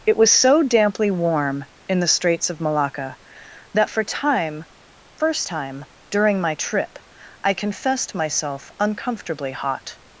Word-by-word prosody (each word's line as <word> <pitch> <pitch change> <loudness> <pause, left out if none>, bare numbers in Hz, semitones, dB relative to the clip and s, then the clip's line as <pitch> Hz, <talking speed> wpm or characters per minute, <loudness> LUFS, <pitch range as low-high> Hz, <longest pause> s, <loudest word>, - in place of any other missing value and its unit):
It 435 - +3
was 225 0 +8
so 280 +5 +7
damply 215 -5 +3
warm 150 -6 -1 0.3
in 190 -1 +1
the 175 - 0
Straits 170 +1 +3
of 170 - -9
Malacca 145 -3 -2 0.6
that 215 +1 +2
for 220 -1 -1
time 165 - -1 0.5
first 315 0 0
time 140 -4 -7 0.2
during 205 -1 +3
my 165 -3 -1
trip - - -3 0.4
I 195 0 +2
confessed 210 +6 -3
myself 150 -4 -3
uncomfortably 205 - -4
hot. 135 +1 -6
175 Hz, 135 wpm, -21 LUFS, 150-215 Hz, 0.6 s, was